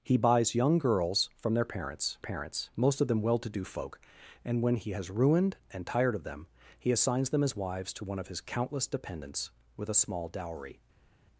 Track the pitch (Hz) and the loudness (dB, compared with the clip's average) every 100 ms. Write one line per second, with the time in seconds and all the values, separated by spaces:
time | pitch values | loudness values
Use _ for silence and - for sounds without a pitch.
0 | - 127 120 120 113 117 131 165 131 101 | 4 4 6 6 4 4 4 4 4 2
1 | 85 101 - _ 113 113 117 98 71 71 | 2 0 -4 _ 0 2 0 -2 -6 -4
2 | - - - 87 76 - - - 131 135 | -8 -6 -6 -6 -6 -8 -8 0 2 2
3 | 127 113 107 117 113 104 90 78 69 - | 2 2 2 0 0 -6 -6 -6 -8 -12
4 | - - - - - 120 120 120 107 98 | -20 -20 -20 -12 -4 0 2 0 -2 -6
5 | 90 101 139 165 190 - _ 92 87 120 | -4 2 4 4 2 -2 _ -10 -2 2
6 | 127 104 73 71 - _ - - 120 120 | 2 0 -6 -12 -14 _ -20 -4 0 2
7 | - 127 135 147 143 104 92 92 92 - | 2 2 2 0 0 0 -4 -4 -6 -8
8 | 95 95 92 90 - 123 127 143 - 127 | -6 -6 -6 -10 -6 -4 -2 -4 -4 -6
9 | - 82 71 - - _ _ - 104 104 | -6 -8 -8 -10 -10 _ _ -10 0 0
10 | - 92 85 95 85 80 69 - _ _ | 0 -2 -4 -6 -8 -8 -10 -16 _ _
11 | _ _ _ | _ _ _